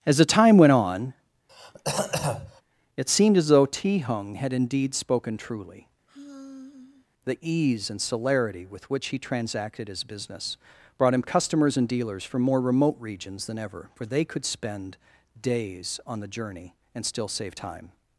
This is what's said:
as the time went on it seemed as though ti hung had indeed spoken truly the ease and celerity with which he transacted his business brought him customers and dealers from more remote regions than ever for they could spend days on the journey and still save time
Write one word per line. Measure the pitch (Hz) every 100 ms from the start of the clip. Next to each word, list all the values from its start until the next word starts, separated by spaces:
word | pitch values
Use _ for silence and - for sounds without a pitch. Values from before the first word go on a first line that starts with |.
as | - 143
the |
time | 156 202 226 208
went | 151
on | 131 95 95 127 - _ _ _ - - - - - - - 139 110 - _ _ _ _ -
it | 131
seemed | - 214 190
as | 151
though | 147 139
ti | - 196 196
hung | 123 110 101 101
had | 139
indeed | 127 123 139 135
spoken | 135 - 123 117 110
truly | - 113 92 95 _ _ _ 277 285 269 269 269 262 277 254 277 _ _
the | - 127
ease | 165 165 147 117 98
and | 101
celerity | - 117 123 135 113 92 92
with | 101 -
which | 135 -
he | 131
transacted | - 123 113 110 107 - 107
his | 95
business | - 104 - 101 - - _ - _ _
brought | 127
him | 123
customers | - 180 - 160 147 131
and | 117
dealers | 123 113 95
from | - 127
more | 127 131
remote | 127 127 147 147
regions | 110 95 98 98 -
than | 110
ever | 107 98 -
for | _
they | 110 135 160
could | 151
spend | - - 113 104 95 - _ _ _ 113
days | 127 120 104 90 90 - -
on | 113
the | 101
journey | 107 107 90 87 _ _
and | 120 -
still | - 107
save | - 101
time | - 98 82 87 _ _